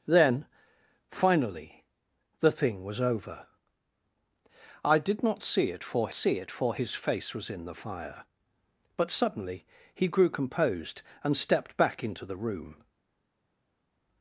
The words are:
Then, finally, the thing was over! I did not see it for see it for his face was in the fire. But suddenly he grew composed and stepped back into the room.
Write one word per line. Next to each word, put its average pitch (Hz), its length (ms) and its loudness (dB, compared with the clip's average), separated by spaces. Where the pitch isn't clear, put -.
Then, 151 400 6
finally, 120 760 0
the 160 120 6
thing 104 320 -2
was 101 180 -4
over! 113 440 -2
I 156 140 6
did 202 240 0
not 220 220 0
see 135 280 0
it 87 120 -10
for 113 300 -2
see 143 260 0
it 92 120 -10
for 120 240 -4
his 120 220 -4
face - 380 -4
was 104 140 -8
in 87 180 -8
the 85 80 -10
fire. 87 500 -10
But 175 160 0
suddenly 98 520 -2
he 185 140 2
grew 175 220 6
composed 127 720 -2
and 147 140 2
stepped - 400 0
back - 260 2
into 107 240 -6
the 95 100 -8
room. 90 480 -6